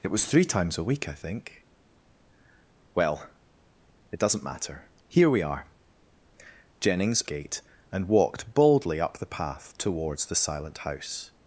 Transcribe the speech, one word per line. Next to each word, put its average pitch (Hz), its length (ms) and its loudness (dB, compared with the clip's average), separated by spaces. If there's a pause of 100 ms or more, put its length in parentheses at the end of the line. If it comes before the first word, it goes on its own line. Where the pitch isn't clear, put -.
"It - 80 -2
was 107 140 0
three 175 200 6
times 87 340 0
a 82 40 -2
week, 135 240 -2
I 73 60 -8
think." - 540 -12 (1300)
"Well, 78 340 0 (800)
it - 80 -8
doesn't 104 240 2
matter. - 480 -10 (160)
Here 170 220 6
we 120 120 4
are." 73 300 -6 (1080)
Jennings 101 440 2
gate 73 360 -8 (300)
and 92 160 -4
walked 107 460 2
boldly 139 460 4
up - 180 -4
the - 160 -10
path 73 440 -8
towards 80 500 -4
the - 80 -6
silent 76 440 -4
house. - 520 -10 (160)